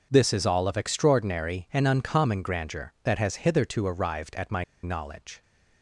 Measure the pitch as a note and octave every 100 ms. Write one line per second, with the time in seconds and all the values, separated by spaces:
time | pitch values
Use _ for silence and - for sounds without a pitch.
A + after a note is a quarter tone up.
0 | _ C3+ - G#2 F#2+ F2+ F#2 G#2 - -
1 | D#3 C3 G#2+ E2+ D#2+ F2+ - C#3+ C3+ C3
2 | - D#3 C#3+ G2 F2+ F2 D#2+ F2 - _
3 | - G2+ G#2 - E3+ D#3 A#2 - G2 F2
4 | F2+ D#2 D#2+ - F#2 F#2+ F2 _ F2+ E2+
5 | D2 - - - _ _ _ _